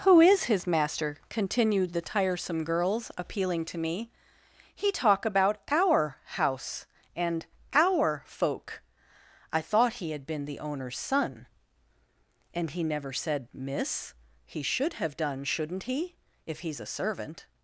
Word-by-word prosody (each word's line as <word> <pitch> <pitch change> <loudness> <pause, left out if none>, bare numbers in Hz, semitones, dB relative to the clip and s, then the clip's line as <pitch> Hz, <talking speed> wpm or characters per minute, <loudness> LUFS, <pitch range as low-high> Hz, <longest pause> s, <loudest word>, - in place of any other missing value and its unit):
"Who 375 -3 +10
is 370 +4 +8
his 205 -6 +2
master?" 155 -3 0
continued 205 -3 +2
the 170 0 -1
tiresome 180 -3 -1
girls, 175 +8 0
appealing 180 -2 -2
to 170 - -7
me. 170 +8 -3 0.6
"He 405 -1 +1
talk 210 - +4
about 200 0 +3
'our 300 - +4
house,' 130 -1 -2 0.3
and 170 -1 -1 0.3
'our 305 - +4
folk.' - - -3 0.7
I 160 - +3
thought 225 +8 +3
he 175 -10 -5
had 145 -3 -7
been 150 -3 -4
the 145 -1 -7
owner's 135 -4 -5
son. 275 +1 -1 1.1
And 170 -2 -2
he 175 +4 -4
never 150 -4 -2
said 140 -2 -2
Miss: 135 - -3 0.3
he 150 - -7
should 275 - +1
have 160 -3 -4
done, 140 -4 -2
shouldn't 165 +6 -2
he, 310 +9 -3 0.3
if 160 -2 -6
he's 160 -4 -5
a - - -8
servant?" - - -4
175 Hz, 145 wpm, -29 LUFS, 150-220 Hz, 1.1 s, Who